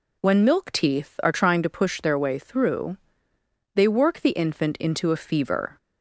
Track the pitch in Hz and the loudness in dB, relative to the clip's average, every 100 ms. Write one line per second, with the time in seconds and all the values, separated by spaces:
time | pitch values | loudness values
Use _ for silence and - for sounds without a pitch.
0 | _ _ 190 202 220 359 - - 151 139 | _ _ 2 4 4 2 -2 -2 -2 -2
1 | 151 - - - 185 175 165 - 190 - | -6 -4 -2 2 2 2 0 -2 -4 -2
2 | 160 143 139 135 - 262 233 120 104 190 | -2 0 -2 -4 -6 -2 -2 -2 -6 -10
3 | _ _ _ _ _ _ _ 196 208 214 | _ _ _ _ _ _ _ 0 2 4
4 | 302 - 285 - 160 - 151 - 160 156 | 0 0 -2 0 -4 -2 -4 -2 -4 -2
5 | 170 160 - 156 131 - - - _ _ | -2 -2 -2 -4 -2 -4 -4 -12 _ _